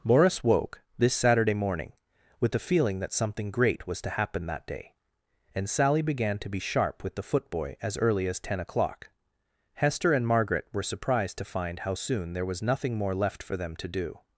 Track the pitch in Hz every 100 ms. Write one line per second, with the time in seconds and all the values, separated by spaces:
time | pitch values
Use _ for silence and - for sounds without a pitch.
0 | 113 127 180 - 120 95 - - _ -
1 | 123 - 120 117 110 104 101 85 - _
2 | _ _ _ _ 120 - - 180 120 95
3 | 95 - 110 104 104 104 120 - - 85
4 | 95 - 104 90 82 78 - 71 - _
5 | _ _ _ _ _ 95 98 - 139 156
6 | 156 135 107 101 101 95 - 135 95 -
7 | 92 - - 139 - 82 71 - 107 -
8 | 117 101 92 90 - 95 87 120 92 -
9 | - _ _ _ _ _ _ - 147 -
10 | 180 139 117 117 104 87 - 101 - 104
11 | - 123 98 - 98 92 87 85 98 92
12 | - 117 85 90 92 87 110 131 131 110
13 | 98 95 98 - - 92 87 80 87 92
14 | 82 - _